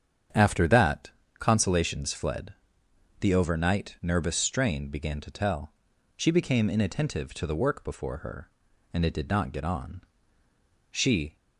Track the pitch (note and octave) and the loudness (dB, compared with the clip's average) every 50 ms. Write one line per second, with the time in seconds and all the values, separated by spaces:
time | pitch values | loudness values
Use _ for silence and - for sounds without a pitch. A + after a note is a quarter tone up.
0 | _ _ _ _ _ _ - A2 G#2+ G2+ - - F2 D#2+ A2+ A#2+ G#2 D2+ C#2+ - | _ _ _ _ _ _ 4 4 4 6 6 2 4 6 6 6 6 4 0 -4
1 | - - _ _ _ _ _ _ - - A2+ G#2 - G2 F2+ E2+ E2 - - C#2+ | -10 -20 _ _ _ _ _ _ 2 2 4 4 4 2 2 2 2 0 -4 -6
2 | C#2+ - - - - D2+ B1+ A1+ G1+ - - _ _ _ _ _ _ _ _ _ | -6 -8 -8 -4 -4 -4 -4 -4 -10 -14 -18 _ _ _ _ _ _ _ _ _
3 | _ _ _ - - G2+ F#2 F#2 F2+ D#2+ E2+ E2 E2+ F2 G2 G2+ - - - _ | _ _ _ -2 2 4 4 4 4 2 0 2 2 2 2 0 -2 -8 -14 _
4 | - F2 F2 F2 D#2 E2+ D#2+ - - - - C3 C3+ A2+ D2+ C#2+ C#2+ C#2+ C#2+ D2 | -2 0 0 0 0 0 -2 -2 -4 -2 -2 -2 -2 0 -2 -4 -6 -6 -8 -6
5 | D#2 D#2 D2 D2 - - - - G#2 G2+ F2 D2 D2+ - _ _ _ _ _ _ | -6 -4 -6 -6 -8 -12 -6 -2 -2 -2 -2 -2 -6 -12 _ _ _ _ _ _
6 | _ _ _ - - E3 E3 F3 - - C3+ A#2+ G#2+ G2+ F2 A2 G#2+ F2 - - | _ _ _ -2 0 2 2 2 0 2 2 2 2 2 2 0 0 0 0 -4
7 | D3+ - - D#2 C#2 - - - - D2+ D#2 D#2+ G#2+ C#3 - - _ D2+ C#2 - | -4 -2 -4 -6 -6 -6 -6 -6 -4 -4 -2 -2 -2 -2 -2 -4 _ -10 -10 -8
8 | D2 C2 B1+ B1 - A1+ - - - _ _ _ _ _ _ _ _ _ - F2 | -8 -8 -8 -8 -10 -10 -12 -12 -16 _ _ _ _ _ _ _ _ _ -2 0
9 | E2+ E2 - D#2 D2 - G2 G#2 D#2 C2 C#2 C#2+ C#2+ E2+ F#2 C#2 - - E2+ F#2 | 0 0 0 -2 -4 0 0 -2 -2 -2 -6 -6 -4 -4 -4 -4 -6 -10 -14 -16
10 | _ _ _ _ _ _ _ _ _ _ _ _ _ _ _ _ _ _ - - | _ _ _ _ _ _ _ _ _ _ _ _ _ _ _ _ _ _ -6 -2
11 | - C#3 A#2+ E2+ D2 D#2 _ _ _ _ _ | 0 2 2 0 -2 -6 _ _ _ _ _